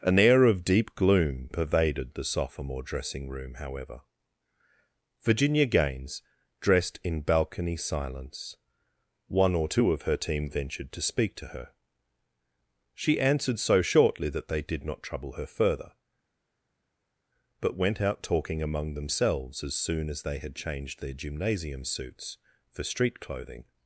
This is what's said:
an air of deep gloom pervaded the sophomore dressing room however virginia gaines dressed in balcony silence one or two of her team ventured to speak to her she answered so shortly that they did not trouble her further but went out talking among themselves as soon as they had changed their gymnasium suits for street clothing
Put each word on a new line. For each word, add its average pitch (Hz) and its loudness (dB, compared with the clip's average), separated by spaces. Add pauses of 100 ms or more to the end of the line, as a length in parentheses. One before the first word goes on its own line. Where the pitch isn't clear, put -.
an 92 4
air 123 8
of 98 4
deep 98 4
gloom 82 4
pervaded 78 0
the 69 -6
sophomore 67 -4
dressing 67 -6
room 65 -8
however 65 -10 (1200)
virginia 143 2
gaines 71 0 (360)
dressed 90 2
in 82 -2
balcony 82 0
silence 67 -8 (680)
one 92 4
or 80 2
two 110 4
of 78 0
her 76 2
team 76 -2
ventured 69 -6
to - -6
speak - -2
to - -12
her 64 -12 (1300)
she - 0
answered 135 0
so 95 4
shortly 113 4
that 73 -6
they 78 -2
did 73 -4
not 76 -6
trouble 73 -8
her 76 -6
further 87 0 (1700)
but - -2
went 92 0
out 101 0
talking 80 0
among 76 -2
themselves 73 -2
as 71 -6
soon 80 -2
as 71 -8
they 73 -6
had 71 -10
changed 69 -8
their 67 -6
gymnasium 73 -4
suits - -10 (340)
for 80 -8
street - -2
clothing 64 -12 (200)